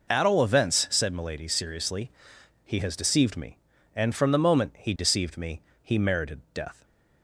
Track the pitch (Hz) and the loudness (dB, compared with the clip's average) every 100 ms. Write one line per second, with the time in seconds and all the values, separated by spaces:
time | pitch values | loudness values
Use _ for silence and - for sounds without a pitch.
0 | _ 120 190 196 113 135 101 - - - | _ 2 4 4 4 4 4 0 0 -2
1 | 101 90 82 78 80 - 87 80 - 92 | -2 -4 -6 -8 -6 -6 -4 -6 -6 -6
2 | 127 _ - - - _ _ 101 90 82 | -8 _ -20 -20 -20 _ _ -4 -2 -4
3 | 98 156 123 87 64 - _ _ _ 110 | 0 2 2 0 -12 -16 _ _ _ -2
4 | 113 - 139 143 170 156 110 - - 98 | -2 0 2 4 4 4 0 -4 -6 -2
5 | 87 101 87 - 82 78 _ _ - 110 | 0 0 -2 -6 -10 -10 _ _ -2 0
6 | 98 90 76 71 _ 85 73 - _ _ | 2 0 -4 -10 _ -10 -10 -14 _ _
7 | _ _ | _ _